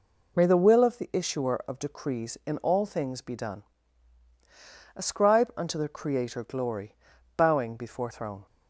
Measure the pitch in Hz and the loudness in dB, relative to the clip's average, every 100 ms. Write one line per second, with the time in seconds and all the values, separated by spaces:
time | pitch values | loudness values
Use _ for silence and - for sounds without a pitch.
0 | _ _ _ 175 175 180 196 226 247 233 | _ _ _ 2 4 6 8 8 4 0
1 | - 185 170 156 131 123 - 127 147 - | -6 -4 -4 -4 -2 -2 -6 -8 -10 -6
2 | 151 123 113 - - 151 - 190 202 175 | -6 -4 -6 -10 -8 -4 0 0 0 -4
3 | 135 131 - 117 110 104 _ _ _ _ | -6 -8 -10 -8 -8 -10 _ _ _ _
4 | _ _ _ _ _ - - - - - | _ _ _ _ _ -20 -20 -20 -20 -10
5 | - - 202 220 247 - 170 160 151 - | -10 2 4 4 2 -4 -6 -4 -6 -6
6 | 156 135 123 127 113 131 123 107 101 _ | -4 -2 -2 -8 -8 -6 -4 -6 -10 _
7 | _ _ _ - 160 151 117 113 120 - | _ _ _ 2 2 2 -2 -8 -12 -8
8 | 120 - 110 98 98 _ | -8 -8 -10 -10 -16 _